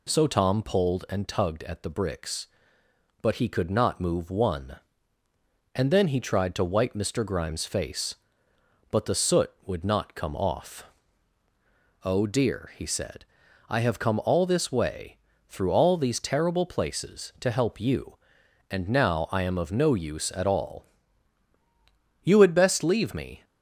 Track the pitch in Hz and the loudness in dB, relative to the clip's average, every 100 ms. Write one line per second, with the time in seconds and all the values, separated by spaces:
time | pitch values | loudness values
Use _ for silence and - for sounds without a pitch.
0 | - - 151 - 95 104 - 95 90 90 | 0 2 2 4 2 2 0 2 2 0
1 | - 98 98 - 92 80 - 87 90 78 | -4 -6 -4 -2 -2 -2 -10 -8 -8 -4
2 | 90 - - - - _ _ _ _ _ | -4 -4 -10 -10 -12 _ _ _ _ _
3 | _ _ 110 - 117 - 85 101 117 - | _ _ -2 0 -2 0 0 2 2 0
4 | 90 85 85 95 113 73 65 - _ _ | -2 -2 -4 0 0 0 -8 -18 _ _
5 | _ _ _ _ _ _ _ - 135 190 | _ _ _ _ _ _ _ -2 2 4
6 | 190 135 - 101 92 90 90 101 127 104 | 4 0 0 0 0 0 0 2 0 -2
7 | 101 - 104 92 80 80 - 104 73 - | -4 -4 -2 -2 -2 -6 -4 -4 -4 -6
8 | - - _ _ _ _ _ _ _ 110 | -8 -10 _ _ _ _ _ _ _ -2
9 | - 98 - 170 85 _ - 90 95 107 | 0 -2 2 2 2 _ -8 -4 0 0
10 | - - 80 71 92 67 - - - _ | -2 -8 -6 -2 -2 -2 -10 -18 -20 _
11 | _ _ _ _ _ _ _ _ _ _ | _ _ _ _ _ _ _ _ _ _
12 | 95 95 107 131 127 62 - - 82 - | -2 0 0 0 0 -2 -12 -12 -8 -6
13 | - - - _ _ _ _ 117 120 113 | -8 -14 -20 _ _ _ _ 0 0 0
14 | 120 107 - 156 180 180 - 123 87 - | 0 0 2 2 2 0 0 0 -2 -4
15 | - _ _ _ _ - 92 95 165 180 | -16 _ _ _ _ -4 2 4 4 2
16 | 131 113 - 139 170 175 175 - 80 - | -2 -2 -4 -2 0 -2 -2 -2 -4 -6
17 | - - - - 127 117 110 - 113 107 | -12 -14 -18 -6 -4 0 0 0 -2 -2
18 | - - _ _ _ _ _ 95 90 131 | -4 -18 _ _ _ _ _ -6 0 2
19 | 117 80 80 95 92 90 82 107 156 110 | 2 0 -2 -2 0 -2 -2 0 2 0
20 | 80 76 - 92 95 92 - - _ _ | -4 -8 -8 -2 0 0 -2 -12 _ _
21 | _ _ _ _ _ _ _ _ _ _ | _ _ _ _ _ _ _ _ _ _
22 | _ _ 160 214 190 170 185 - 156 220 | _ _ 4 8 8 8 4 2 0 0
23 | 165 - 65 - _ _ | -2 -6 -10 -14 _ _